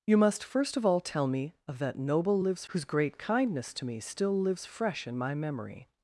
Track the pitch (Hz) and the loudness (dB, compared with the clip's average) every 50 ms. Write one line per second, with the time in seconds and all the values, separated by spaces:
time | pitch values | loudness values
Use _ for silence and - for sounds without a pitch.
0 | _ - 214 208 214 208 202 - - - - 254 277 277 - 277 220 196 180 180 | _ 6 6 8 8 6 4 0 -10 -2 0 0 0 0 -2 2 2 4 4 2
1 | 180 - - 156 139 135 131 131 135 160 _ _ _ - 127 123 143 131 - - | 0 -2 -2 0 0 2 0 0 -2 -6 _ _ _ -12 -6 -4 -4 -4 -2 -4
2 | 135 139 147 160 170 196 202 196 190 190 185 - - - - 180 143 - - 147 | -2 2 2 2 4 4 2 2 2 0 -2 -4 -8 -4 -4 -4 -4 0 0 2
3 | 151 139 - - - - 214 254 269 240 175 131 120 - - - 135 123 117 113 | 0 0 -2 -6 -4 0 2 2 2 2 0 -2 -4 -6 -8 -8 -6 -6 -6 -6
4 | - - - - 196 196 196 196 190 190 190 180 - - - - 226 208 147 - | -8 -10 -4 -2 0 0 2 2 2 0 0 -2 -6 -16 -6 -4 -4 -2 -2 -4
5 | - 127 120 123 123 135 143 147 156 151 143 120 104 104 101 - 131 _ _ _ | -8 -6 -4 -4 -2 -2 -2 -2 -4 -4 -4 -6 -8 -10 -12 -14 -16 _ _ _